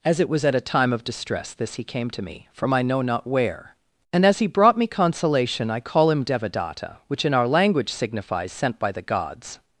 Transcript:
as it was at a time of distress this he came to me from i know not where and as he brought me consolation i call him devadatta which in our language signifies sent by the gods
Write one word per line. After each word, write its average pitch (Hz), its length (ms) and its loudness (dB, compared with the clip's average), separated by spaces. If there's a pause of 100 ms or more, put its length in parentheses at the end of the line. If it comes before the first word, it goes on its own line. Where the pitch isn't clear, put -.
as 160 160 2
it 165 100 2
was 147 140 0
at 139 120 2
a 123 60 2
time 127 320 2
of 117 100 -4
distress - 500 -8
this - 220 -8
he 123 80 -8
came 120 280 -6
to 113 100 -10
me 90 320 -14
from 135 200 -2
i 127 80 2
know 131 200 0
not 123 260 -2
where 120 480 -2 (360)
and 180 140 4
as 196 140 6
he 226 80 2
brought 220 300 6
me 233 100 0
consolation 151 840 0
i 113 100 -4
call 156 300 4
him 151 160 0
devadatta 92 720 -6 (100)
which - 160 -6
in 147 100 0
our 120 140 4
language 160 460 2
signifies 98 580 -6
sent - 280 -4
by 104 120 -2
the 95 120 -10
gods 82 560 -6 (220)